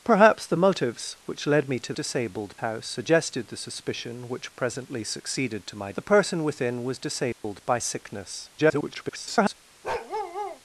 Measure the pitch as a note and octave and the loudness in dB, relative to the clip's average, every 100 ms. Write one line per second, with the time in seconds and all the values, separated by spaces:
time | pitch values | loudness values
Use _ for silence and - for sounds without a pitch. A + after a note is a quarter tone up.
0 | - A3 G#3+ - - E3 G3 F3+ B2 A2 | 6 8 8 8 -2 4 4 4 0 -2
1 | - - - - D3+ D3 C3+ B2 - A#2+ | -12 -12 -10 -4 4 4 4 -4 -4 -6
2 | - C#3 A2+ G2 G#2 - A#2 A2 - - | -4 -2 -2 -4 -8 -4 -4 -4 -6 -6
3 | A2+ E3 - C3 A2 A#2 - - - A2+ | 4 4 4 -6 -8 -10 -10 -8 -6 -6
4 | B2 A#2+ A#2+ B2 - - B2+ B2+ A#2+ B2+ | -8 -10 -8 -8 -8 -4 -2 -2 -8 -6
5 | G#2 - - - B2+ G#2+ - G#2 G2 - | -6 -8 -6 -2 -2 -4 -8 -8 -6 -6
6 | - G#3 F3 E3+ D3+ - B2 B2 B2 B2+ | 4 4 4 0 -2 0 -2 -2 -4 -6
7 | D3+ - C3 A2+ G#2+ G2 - A#2+ - A#2+ | -6 -2 -2 -2 -8 -6 -2 0 0 -6
8 | - G#2 F#2 - - - D#3 D3 - - | -8 -12 -10 -14 -16 4 4 4 -4 -6
9 | - - - - G#3 - _ _ - B4+ | -10 -8 0 2 2 0 _ _ -6 -6
10 | A#3+ G#4 F#4 F4+ G4 C#4 | -4 -6 -4 -6 -8 -8